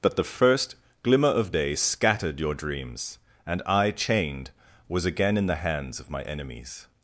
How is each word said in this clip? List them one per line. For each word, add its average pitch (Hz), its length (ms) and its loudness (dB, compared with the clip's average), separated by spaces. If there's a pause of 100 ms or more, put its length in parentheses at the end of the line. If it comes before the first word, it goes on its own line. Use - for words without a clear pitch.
But 98 140 2
the 92 80 2
first - 520 4 (280)
glimmer 139 260 6
of 104 220 0
day 76 260 0
scattered 101 640 0
your 76 140 0
dreams, 67 640 -8 (280)
and 87 200 -4
I, 101 260 4
chained, 76 580 -2 (380)
was 90 180 -2
again 98 320 2
in 101 80 2
the 85 100 0
hands 76 440 -4
of - 100 -16
my 69 140 -6
enemies. 64 640 -10 (160)